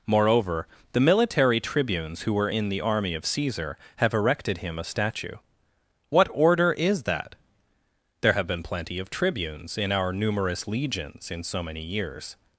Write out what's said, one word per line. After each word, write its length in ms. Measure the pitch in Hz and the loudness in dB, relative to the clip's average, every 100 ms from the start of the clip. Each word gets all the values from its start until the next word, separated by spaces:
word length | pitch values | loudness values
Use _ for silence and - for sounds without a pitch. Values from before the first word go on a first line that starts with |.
| - | 4
Moreover, 600 | 107 107 120 92 82 - - _ | 4 6 4 2 -4 -6 -16 _
the 60 | 123 | 2
military 600 | 139 202 233 - 131 113 | 4 4 2 2 2 2
tribunes 640 | - 151 127 87 80 82 | 0 -2 0 -2 -4 -6
who 100 | - | -2
were 160 | 104 104 | 0 0
in 220 | 107 104 | 0 -2
the 120 | 95 | -2
army 320 | 113 107 98 | 0 0 0
of 120 | 82 - | -4 -4
Caesar 520 | - 143 104 76 69 - - | -2 -4 -4 -6 -8 -16 0
have 160 | 113 | 2
erected 440 | 110 107 139 - 92 | 4 2 0 -2 -4
him 220 | 92 82 | -4 -6
a 40 | |
statue. 520 | 85 - 104 - 90 110 _ _ _ _ _ _ _ | -4 -2 -2 -2 -10 -12 _ _ _ _ _ _ _
What 200 | 160 190 | 4 4
order 400 | - 156 175 175 | 4 4 6 2
is 320 | - 175 202 | 2 0 0
that? 320 | 110 80 - - _ _ _ _ _ _ _ _ | -2 -4 -6 -16 _ _ _ _ _ _ _ _
There 120 | 113 | 4
have 140 | 101 90 | 4 0
been 160 | 87 | -4
plenty 340 | 85 90 82 90 | -4 -6 -6 -8
of 120 | 92 | -8
tribunes 680 | - 185 127 80 76 - - | -2 -2 -2 -6 -8 -8 -4
in 140 | 98 | 0
our 200 | 98 92 | 2 0
numerous 560 | 90 107 104 95 87 - | 0 0 0 -2 -2 -4
legions 600 | 113 143 98 71 - - | -4 -4 -6 -8 -12 -10
in 140 | 85 | -8
so 200 | 82 95 | -6 -6
many 200 | 85 78 | -6 -8
years. 520 | 80 104 85 67 - - _ | -6 -4 -4 -8 -14 -18 _